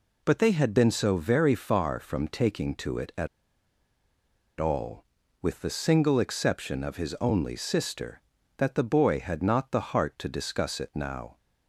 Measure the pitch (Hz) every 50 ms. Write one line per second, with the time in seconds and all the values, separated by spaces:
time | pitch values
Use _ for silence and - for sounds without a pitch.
0 | _ _ _ _ _ - 147 - 226 226 196 151 143 113 98 123 117 117 - -
1 | - 104 95 87 78 107 120 147 165 147 123 - - - 117 98 85 73 64 58
2 | - - - 67 76 78 - - 123 107 - - 76 71 67 - - 73 62 60
3 | 65 - _ - 82 - _ _ _ _ _ _ _ _ _ _ _ _ _ _
4 | _ _ _ _ _ _ _ _ _ _ _ - 80 80 73 65 57 58 55 -
5 | _ _ _ _ _ _ _ _ - 85 - - - 82 - - - - 160 160
6 | 147 151 139 123 110 - - - - 127 - - - - 73 65 69 73 - -
7 | 85 69 - - - 123 113 92 71 60 60 - - - - 170 - - - -
8 | 60 57 - _ _ _ _ _ _ _ _ - 135 131 _ - 127 110 147 151
9 | 147 110 78 67 - - 85 76 87 98 113 131 - _ - 117 - - - 110
10 | 82 73 _ - - 73 62 71 - - - - 82 73 - - 67 - _ 76
11 | 71 69 67 64 60 57 - _ _ _ _ _ _